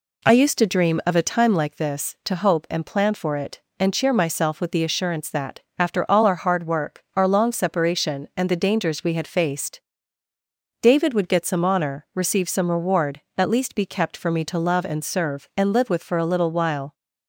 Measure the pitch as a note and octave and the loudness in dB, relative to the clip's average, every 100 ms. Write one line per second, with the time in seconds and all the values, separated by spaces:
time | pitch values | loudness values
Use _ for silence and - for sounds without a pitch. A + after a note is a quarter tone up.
0 | _ _ - A#3+ C#4+ - G#3+ F#3 E3+ D#3+ | _ _ 4 6 4 2 0 2 2 2
1 | - E3+ E3 - A#3 F3+ D3+ _ D3+ C#3+ | 2 0 0 2 2 2 0 _ -6 -4
2 | - - - F3 G3+ D#3+ - D#3+ D#3+ G#3 | -8 -10 -6 0 2 0 -2 -6 -4 0
3 | G#3 G#3+ D#3+ D3 C#3+ - _ _ F#3+ - | 0 0 -4 -4 -6 -12 _ _ -2 2
4 | C4+ A#3 E3 - D#3 D#3 E3+ E3+ D#3+ - | 0 2 0 0 -2 -2 -4 -2 -2 -2
5 | F3+ D#3+ - D3 C3+ - _ - F3 F#3+ | -2 -4 -4 -6 -6 -12 _ -4 -2 -2
6 | - G3+ A3 F3 F#3+ F3 E3 D#3+ C#3+ - | 2 4 4 2 -2 -2 -2 -4 -4 -12
7 | _ - F#3+ G3 A#3 - F3 F3 E3 F3 | _ 0 2 2 0 -2 -2 0 0 0
8 | - C#3 C#3+ - F3+ F3 G3 A3 E3+ D3+ | -4 -6 -8 -4 -2 0 2 0 0 -2
9 | E3+ E3 D3+ F#3 D#3+ C#3+ - - _ _ | -2 -2 -2 0 0 -2 -8 -12 _ _
10 | _ _ _ _ _ _ _ _ A3+ C#4+ | _ _ _ _ _ _ _ _ 4 6
11 | D#4+ A3+ F3+ F3+ - F3 F3+ F#3+ D3 C#3 | 4 0 0 -2 0 0 0 0 -2 -4
12 | _ F#3 F3+ G3+ F3 - F3 E3+ F3 F#3+ | _ -4 -2 -2 -2 -2 0 0 0 0
13 | C#3+ D3 _ - F#3 A#3 C4 - G3 - | 0 -6 _ -2 0 0 -2 -4 -4 -2
14 | E3 - E3+ E3 D#3+ F3 E3+ F3+ E3+ D3+ | -4 -4 -2 -2 -2 -2 0 -2 -2 -6
15 | - F#3 D#3+ C#3 - - G3 A3 B3+ E3+ | -4 -4 -2 -6 -8 -2 2 2 0 -4
16 | - E3+ E3 F3+ E3 E3+ E3 D3 C#3+ _ | -2 -2 0 0 0 0 -2 -2 -8 _
17 | _ _ | _ _